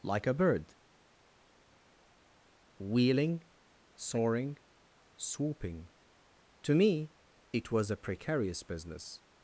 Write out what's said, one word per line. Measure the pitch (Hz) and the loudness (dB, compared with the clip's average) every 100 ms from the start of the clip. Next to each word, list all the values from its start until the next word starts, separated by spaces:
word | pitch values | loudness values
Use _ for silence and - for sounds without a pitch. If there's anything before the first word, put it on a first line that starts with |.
Like | 98 104 | -2 -2
a | 131 | 0
bird, | 139 185 98 78 - _ _ _ _ _ _ _ _ _ _ _ _ _ _ _ _ _ _ _ _ | 2 2 2 -2 -20 _ _ _ _ _ _ _ _ _ _ _ _ _ _ _ _ _ _ _ _
wheeling, | 98 117 123 131 156 170 - _ _ _ _ | 0 4 4 4 2 -2 -8 _ _ _ _
soaring, | - - 117 117 117 135 143 _ _ _ _ _ - | -12 -4 0 2 2 -2 -8 _ _ _ _ _ -12
swooping. | - - 147 147 90 82 90 _ _ _ _ _ _ _ | -10 -4 -4 -4 -8 -10 -14 _ _ _ _ _ _ _
To | - | 2
me, | 151 208 156 151 _ _ _ _ | 6 6 2 -4 _ _ _ _
it | 117 - | -4 0
was | 113 104 | 0 0
a | 101 | -2
precarious | - 92 - 156 98 85 | -4 -6 -2 -2 -2 -4
business. | - 85 85 78 - - _ _ | -8 -10 -8 -12 -14 -18 _ _